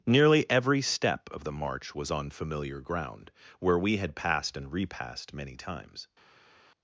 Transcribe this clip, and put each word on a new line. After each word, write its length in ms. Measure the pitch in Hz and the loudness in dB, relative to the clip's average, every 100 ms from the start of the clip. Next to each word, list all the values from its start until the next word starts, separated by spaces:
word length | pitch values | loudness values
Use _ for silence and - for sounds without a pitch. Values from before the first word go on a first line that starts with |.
Nearly 440 | - 123 151 156 - | 4 6 8 6 6
every 320 | 123 123 139 | 2 4 0
step 480 | 127 - 110 65 - | 0 0 0 0 -8
of 140 | 76 | -8
the 80 | 73 | -8
march 440 | 73 71 65 - | -4 -6 -6 -8
was 160 | 73 73 | -8 -4
on 200 | 78 71 | -4 -4
familiar 500 | - 80 76 71 69 | -8 -6 -4 -6 -8
ground, 520 | 65 85 69 50 - _ - - | -6 -6 -6 -12 -20 _ -20 -2
where 180 | 90 87 | 2 4
we 200 | 101 104 | 4 2
had 180 | 90 - | 0 -4
passed 400 | 85 78 - 69 | 0 0 -2 -8
and 160 | 67 | -6
repassed 640 | 85 92 - 64 62 - | -4 -4 -6 -10 -12 -12
many 240 | 78 69 65 | -12 -12 -12
times. 520 | - 80 50 - - _ _ _ _ _ _ _ | -10 -10 -12 -18 -20 _ _ _ _ _ _ _